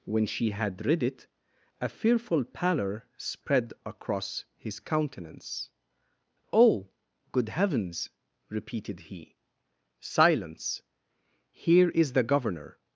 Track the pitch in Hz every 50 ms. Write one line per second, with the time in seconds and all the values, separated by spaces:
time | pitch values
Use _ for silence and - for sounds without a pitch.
0 | _ - 107 110 110 104 - - 120 110 98 101 110 104 92 92 - 113 165 165
1 | 135 127 - - - _ _ _ _ _ _ _ _ _ _ _ - - - -
2 | - 220 240 233 - - 175 147 120 - - - 175 180 180 135 101 98 101 110
3 | _ _ _ _ - - - _ _ - 143 131 117 113 - _ _ 107 101 _
4 | - - 104 98 - - - - - _ _ _ - 113 - - _ - 160 156
5 | 156 143 - - 85 78 - - - - - - - - _ _ _ _ _ _
6 | _ _ _ _ _ _ _ _ _ _ - 220 247 233 139 101 98 _ _ _
7 | _ _ _ _ _ _ - 131 117 104 107 143 196 202 160 117 95 87 85 -
8 | - - _ _ _ _ _ _ _ _ 107 107 104 - - 110 - - 95 87
9 | - - 101 85 80 _ _ _ _ _ _ _ _ _ _ _ _ _ _ _
10 | - - - - 156 175 165 117 92 80 80 - - - - - _ _ _ _
11 | _ _ _ _ _ _ _ _ _ _ _ - - 165 170 180 180 175 - 160
12 | 160 135 123 135 117 113 143 139 123 110 90 78 73 - - _ _ _ _